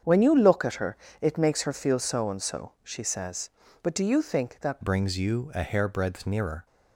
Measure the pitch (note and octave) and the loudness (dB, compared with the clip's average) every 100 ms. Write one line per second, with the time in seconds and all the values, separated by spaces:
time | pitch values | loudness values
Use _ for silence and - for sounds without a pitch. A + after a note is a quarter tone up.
0 | - F3+ B3 D4+ G#3 E3+ B2 - F#2+ - | 4 4 6 8 8 6 0 -4 -6 -6
1 | - - D#3 D#3+ D#3 D3 - C#3 C#3+ B2+ | -20 -2 -2 2 0 0 -4 -2 0 0
2 | - B2+ G#2+ G2 - C2 D#2+ _ - - | 0 -4 -4 -4 -6 -8 -12 _ -16 -8
3 | A2 G2+ F2+ F2+ - _ _ _ F3 E3 | -6 -6 -8 -10 -14 _ _ _ -6 -2
4 | G3 C#4 D4+ D3 B2 - D3 - - F#2+ | 0 0 0 -2 -2 -6 -6 -4 -2 0
5 | G2 F#2 F#2+ A#2 B2 - F2 G#2 G2+ G2+ | 0 -2 -2 -2 -4 -6 -2 -2 -2 -2
6 | F#2+ - - G#2 F#2+ D#2 - _ _ | -4 -4 -6 -4 -4 -8 -14 _ _